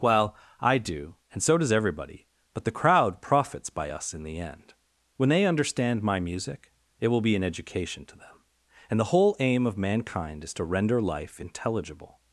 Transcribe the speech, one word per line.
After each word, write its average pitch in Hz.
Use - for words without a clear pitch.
"Well, 110
I 131
do, 78
and -
so 165
does 147
everybody; 82
but -
the -
crowd 147
profits -
by 76
us 76
in 78
the 80
end. 78
When 131
they 180
understand 131
my 98
music, 87
it 117
will 117
be 110
an 95
education 85
to -
them; -
and 110
the 110
whole 202
aim 127
of 101
mankind 95
is -
to 95
render 104
life 78
intelligible." 87